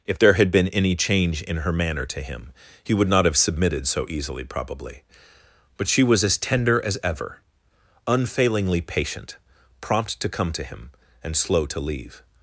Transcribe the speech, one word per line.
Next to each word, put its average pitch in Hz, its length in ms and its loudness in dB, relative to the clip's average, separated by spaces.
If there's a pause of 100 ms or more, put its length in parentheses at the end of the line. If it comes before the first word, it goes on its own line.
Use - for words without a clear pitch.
If 95 100 -4
there 104 160 8
had 98 160 4
been 90 200 4
any 95 260 2
change 85 480 0
in 82 140 -6
her 80 140 -4
manner 82 340 -2
to 69 180 -8
him, 64 320 -12 (300)
he - 100 -2
would 101 160 4
not 95 160 4
have 80 120 4
submitted 78 500 0
so 67 220 -2
easily, 69 340 -6
probably. 64 600 -10 (760)
But - 100 -4
she - 160 2
was 117 200 6
as 98 140 0
tender 120 460 0
as 98 200 -4
ever, - 380 -6 (680)
unfailingly 113 720 2
patient, - 560 -6 (440)
prompt 110 400 -2
to 104 80 -2
come 87 240 -2
to - 100 -6
him 58 280 -14 (320)
and 80 120 -6
slow 82 320 0
to - 120 -6
leave. 69 440 -8 (200)